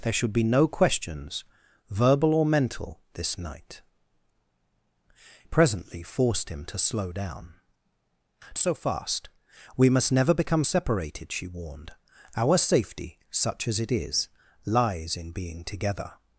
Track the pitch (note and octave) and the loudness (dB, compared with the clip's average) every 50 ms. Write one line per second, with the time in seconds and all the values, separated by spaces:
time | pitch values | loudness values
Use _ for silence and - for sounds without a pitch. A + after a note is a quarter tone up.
0 | - - - - - A2 G2+ A#2 A2+ A2+ A#2+ C3+ D#3 D#3 - - F#3+ D#3 - - | -2 -2 -2 0 -2 0 2 2 2 4 4 4 4 2 4 2 2 2 2 -2
1 | - - D#2 C#2+ C#2 C#2+ - - - _ _ _ _ _ _ _ _ _ G2 G2+ | -4 -8 -10 -10 -10 -10 -12 -12 -12 _ _ _ _ _ _ _ _ _ 0 4
2 | A#2+ B2+ C#3 C#3+ D#3+ D#3 D#3 D#3+ D#3 D3+ D3+ D3+ C3 A2+ - - - - - _ | 6 6 6 6 4 4 4 4 4 4 4 2 2 0 -2 -6 -8 -10 -10 _
3 | _ _ _ - - - - F#2 F2 D#2+ - - - _ - - _ _ _ _ | _ _ _ -8 -6 -6 -6 -8 -8 -10 -10 -14 -16 _ -20 -20 _ _ _ _
4 | _ _ _ _ _ _ _ _ _ _ _ _ _ _ _ _ _ _ _ _ | _ _ _ _ _ _ _ _ _ _ _ _ _ _ _ _ _ _ _ _
5 | _ _ _ _ - - - - _ - - D#3 E3+ B2 G2+ E2+ - - - E2+ | _ _ _ _ -20 -20 -20 -20 _ -2 4 4 4 4 2 -4 -6 -10 -12 -14
6 | E2 - - - B2+ A#2+ G#2 - - - E2+ D2 D2 - - - - - - A2 | -14 -8 0 2 2 2 2 -2 -4 -6 -8 -10 -10 -8 -8 -6 -6 -4 -4 -4
7 | G2 F2+ F2 G2 G2 F#2 - - - F2 - _ _ _ _ _ _ _ _ _ | -4 -4 -6 -6 -6 -6 -8 -12 -14 -16 -20 _ _ _ _ _ _ _ _ _
8 | _ _ _ _ _ _ _ _ - - - - - F3+ D#3 - - C3+ F#2+ - | _ _ _ _ _ _ _ _ -20 -14 -8 -2 -2 -2 -2 0 -2 -2 -2 -2
9 | - - - - - - _ _ _ _ _ - - - - - C3 B2+ B2+ C3 | -4 -6 -6 -6 -8 -14 _ _ _ _ _ -20 -20 -10 2 6 6 6 6 4
10 | - - C3 C3 C3 C#3+ E3+ D3+ E3 - E3 D#3+ C#3+ - - F3+ - - A2+ F#2+ | 4 4 4 4 4 4 4 2 2 2 2 2 2 2 0 0 0 0 -2 -2
11 | E2 D2+ - - D#2 - - - F2 F2+ F2+ F2 E2+ D#2 C#2+ D2+ D2+ - - _ | -2 -6 -8 -12 -12 -10 -10 -10 -10 -10 -10 -10 -10 -10 -12 -12 -14 -18 -20 _
12 | _ _ _ - - - - A2 A#2 C3+ F3+ F3 - - F#3 C3+ G2+ - - - | _ _ _ -20 -20 -8 -4 0 2 4 4 4 4 4 4 2 2 0 -10 -12
13 | - F2+ - _ _ _ - - - A2+ - - - A#2+ G#2+ G#2+ A2+ A2 C3 G2+ | -12 -12 -14 _ _ _ -4 -2 -2 -2 -4 -4 -4 -4 -2 -2 -2 0 -2 -2
14 | C#2+ - - - - _ _ _ _ _ _ _ _ G#2 G#2+ B2 A#2+ A2 F#2 E2 | -2 -2 -4 -4 -4 _ _ _ _ _ _ _ _ 0 2 2 2 2 -2 -4
15 | D#2 D#2+ - F2 E2 E2 E2 F#2+ F2+ E2+ E2 E2 E2+ - - F2+ G2+ G2+ G2+ - | -6 -8 -8 -8 -8 -8 -8 -8 -8 -8 -10 -10 -10 -10 -8 -4 -4 -4 -4 -4
16 | - G2 - _ _ _ _ | -8 -10 -12 _ _ _ _